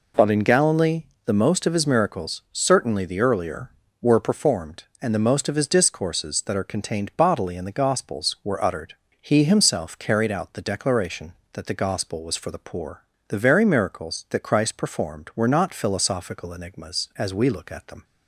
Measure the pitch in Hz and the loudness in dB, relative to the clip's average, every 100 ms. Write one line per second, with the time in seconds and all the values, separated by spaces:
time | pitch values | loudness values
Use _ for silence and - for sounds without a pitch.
0 | _ - 107 104 104 123 156 160 160 160 | _ 2 4 4 4 4 4 2 2 0
1 | - _ - 104 120 180 170 165 147 123 | -8 _ -2 2 2 2 0 0 2 2
2 | 101 98 80 - _ - - 190 117 101 | 2 -4 -10 -10 _ -6 4 4 4 -2
3 | 87 90 127 104 82 - 127 _ _ _ | -4 0 0 0 -4 -8 -12 _ _ _
4 | 120 113 - 120 156 104 78 85 _ _ | 4 4 2 0 0 0 -6 -16 _ _
5 | 131 107 110 143 - 147 143 180 - - | -2 2 2 2 0 -4 2 2 2 -2
6 | 92 - 78 73 - 98 92 107 - 107 | -6 -4 -6 -6 -4 -4 -4 -8 -4 -6
7 | 101 - 170 147 92 90 92 101 135 131 | -4 2 2 4 -2 -6 -8 -2 0 -2
8 | - 69 - - 101 98 101 85 80 - | -6 -6 -6 -6 -6 0 -2 -2 -12 -20
9 | _ _ - 147 147 208 - 95 82 - | _ _ 2 4 6 6 4 0 -8 -10
10 | - 110 110 95 82 - 95 101 139 123 | 0 0 0 -4 -8 -8 -6 -4 0 0
11 | 87 - 78 - _ - - 101 98 95 | -2 -8 -14 -18 _ -12 -8 -2 -2 -2
12 | - 82 82 - - 82 - 92 73 - | -6 -8 -6 -8 -8 -12 -10 -8 -8 -12
13 | _ _ _ 107 120 170 220 139 92 - | _ _ _ 2 4 6 6 4 2 -4
14 | 82 - - - - 110 107 - 151 - | -10 -10 -4 -6 2 0 0 -4 -6 -4
15 | 85 78 - - 117 147 185 - 107 95 | -6 -6 -12 -2 2 2 0 -2 -2 0
16 | - 92 - 101 87 87 87 - 80 - | -2 -4 -6 -14 -12 -12 -14 -14 -10 -8
17 | - - 104 95 131 90 - 78 - 76 | -8 -6 -4 2 0 0 -10 -14 -14 -20
18 | _ _ | _ _